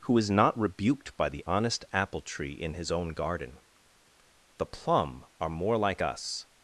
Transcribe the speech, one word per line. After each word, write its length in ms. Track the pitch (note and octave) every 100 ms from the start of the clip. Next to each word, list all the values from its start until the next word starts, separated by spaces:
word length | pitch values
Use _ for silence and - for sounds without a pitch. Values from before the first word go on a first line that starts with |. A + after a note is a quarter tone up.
Who 120 | - A#2
is 140 | G2+
not 280 | G2+ B2+ B2
rebuked 600 | G#2 - G2+ - - -
by 120 | D2
the 160 | C#2+ -
honest 380 | F#2+ A2+ - -
apple 280 | F#2+ G2 -
tree 320 | - - C#2+
in 220 | D2 E2
his 180 | E2 E2
own 180 | E2+ E2+
garden? 480 | D#2 D2+ F2 C2 D#2 _ _ _ _ _ _ _ _ _ -
The 80 | -
plum 580 | - - E3 D#2 B1+ - _
are 100 | E2
more 280 | D#2+ F#2+ A2+
like 240 | G2+ F2+
us. 460 | D#2+ - - - - _